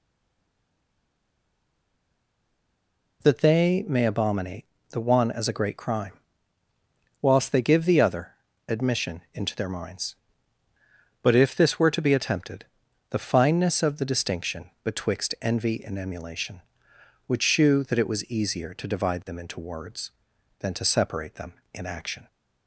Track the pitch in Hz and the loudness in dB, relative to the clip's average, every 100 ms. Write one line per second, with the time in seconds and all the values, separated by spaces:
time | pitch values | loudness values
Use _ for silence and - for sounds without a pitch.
0 | _ _ _ _ _ _ _ _ _ _ | _ _ _ _ _ _ _ _ _ _
1 | _ _ _ _ _ _ _ _ _ _ | _ _ _ _ _ _ _ _ _ _
2 | _ _ _ _ _ _ _ _ _ _ | _ _ _ _ _ _ _ _ _ _
3 | _ _ 151 - 156 165 175 185 - 127 | _ _ 2 4 4 4 4 0 0 0
4 | 117 107 107 101 92 95 _ _ _ 117 | 2 2 0 0 -4 -10 _ _ _ -6
5 | 117 123 117 117 110 107 104 - - 110 | 2 4 4 -2 -4 -2 -4 -4 -6 -4
6 | 101 - _ _ _ _ _ _ _ _ | -6 -16 _ _ _ _ _ _ _ _
7 | _ _ 139 131 - 131 120 165 165 170 | _ _ 2 2 4 0 4 2 4 4
8 | 107 87 90 _ _ _ - 113 127 120 | 4 2 -10 _ _ _ -6 -2 0 -2
9 | - 85 _ - 98 - 95 90 82 90 | -4 -8 _ -8 -8 -4 -6 -6 -10 -10
10 | - - _ _ _ _ _ _ _ _ | -12 -12 _ _ _ _ _ _ _ _
11 | _ _ 123 120 135 - 165 - 160 156 | _ _ 4 6 4 4 2 4 2 2
12 | 151 139 - 90 - 98 - _ _ _ | 2 2 0 -4 -4 -16 -16 _ _ _
13 | _ 117 - 127 135 170 180 - 156 147 | _ -8 2 4 4 4 0 0 -2 -2
14 | 135 127 - 87 - 85 85 _ 110 - | -4 -4 -2 -4 -4 -8 -14 _ -6 -2
15 | - 98 - - 117 113 113 113 - 98 | -2 -2 -4 -4 -2 0 -2 -4 -6 -6
16 | 95 87 82 82 - 92 _ _ _ _ | -6 -8 -10 -8 -10 -12 _ _ _ _
17 | - _ - 123 - - 147 139 135 120 | -20 _ -4 0 0 4 6 4 2 0
18 | 110 104 - 113 104 87 82 90 101 98 | 0 -2 -4 -2 -2 -4 -8 -10 -6 -2
19 | 98 87 90 85 87 - 82 82 87 - | 0 -2 -6 -12 -10 -12 -10 -10 -12 -12
20 | - _ _ _ _ _ 95 87 - - | -14 _ _ _ _ _ -8 -4 0 0
21 | 101 80 78 - - - _ 101 92 85 | 0 -2 -8 -12 -14 -14 _ -12 -10 -8
22 | - - - _ _ _ | -10 -12 -16 _ _ _